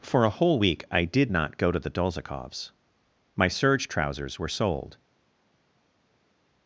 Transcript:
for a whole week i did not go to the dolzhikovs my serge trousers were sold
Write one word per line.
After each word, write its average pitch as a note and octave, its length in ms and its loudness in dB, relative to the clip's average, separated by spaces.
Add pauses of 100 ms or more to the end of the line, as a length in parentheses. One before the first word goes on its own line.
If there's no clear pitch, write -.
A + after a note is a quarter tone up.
for B2 220 2
a A2 60 4
whole E3 300 2
week G2 340 2
i F2 140 2
did A#2+ 300 2
not E2 260 0
go F2 140 2
to E2+ 80 -2
the D2+ 100 -6
dolzhikovs D2 840 -6 (640)
my F#2+ 100 4
serge C3+ 400 2
trousers C#2+ 520 -4
were E2 100 -6
sold F2 480 -4 (1700)